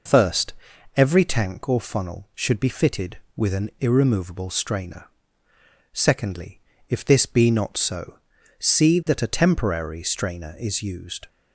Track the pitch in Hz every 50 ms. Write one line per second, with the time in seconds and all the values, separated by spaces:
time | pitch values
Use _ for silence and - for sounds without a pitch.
0 | _ - - 127 101 90 - - - - - - - - - - _ - _ 135
1 | 135 135 160 190 180 - - 120 104 92 95 - - - 127 117 - - - 110
2 | 92 90 85 85 - _ _ - - - 123 - - 127 - - - 143 - -
3 | 92 87 - - - _ _ - 107 98 92 98 101 110 _ _ 131 117 120 135
4 | 139 131 113 95 87 90 87 95 92 92 - - - - 113 98 92 87 87 90
5 | - _ _ _ _ _ _ _ _ _ _ _ _ _ _ _ _ _ _ -
6 | - - 143 - - 101 90 85 82 90 - _ _ _ _ _ _ _ 120 -
7 | - - 139 131 - - - 123 117 117 117 110 101 - - - - - 95 87
8 | 80 - - _ _ _ _ _ _ _ _ _ - - - - 156 156 170 180
9 | 165 156 139 - 123 110 - - 165 180 175 - - 101 85 82 80 78 80 85
10 | - - - - - 92 87 87 82 78 - - 120 104 95 - 110 101 90 90
11 | 85 87 - - - - _ _ _ _